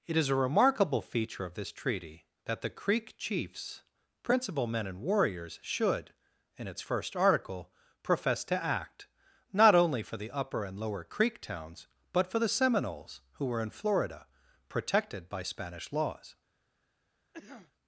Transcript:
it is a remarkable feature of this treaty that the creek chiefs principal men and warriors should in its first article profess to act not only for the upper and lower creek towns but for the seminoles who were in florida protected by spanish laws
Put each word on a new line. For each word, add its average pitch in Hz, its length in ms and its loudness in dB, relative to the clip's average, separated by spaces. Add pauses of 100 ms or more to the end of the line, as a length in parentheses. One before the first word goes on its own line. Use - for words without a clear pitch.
it 160 100 0
is 147 120 2
a 135 60 4
remarkable 147 640 4
feature - 440 -2
of 87 80 -8
this - 180 -6
treaty 85 540 -4 (200)
that 113 160 -4
the 110 100 -4
creek - 460 -2
chiefs - 680 -6 (400)
principal 175 420 0
men 113 220 -2
and 92 140 -8
warriors 113 600 0
should 139 520 -2 (440)
in 107 120 -6
its 90 120 -10
first - 360 -2
article 139 560 2 (280)
profess - 440 0
to 185 180 -2
act 123 440 -4 (440)
not 208 240 8
only 160 280 4
for 104 160 -8
the 104 140 -6
upper 135 320 -4
and 95 160 -6
lower 104 240 -4
creek - 380 -4
towns 82 460 -10 (260)
but 180 160 2
for - 80 -4
the 226 120 0
seminoles 127 720 -2 (120)
who 143 120 -4
were 120 160 0
in 107 100 -2
florida 127 560 -2 (420)
protected 117 600 -2
by 95 120 -6
spanish 90 500 -10
laws 147 440 -4 (1500)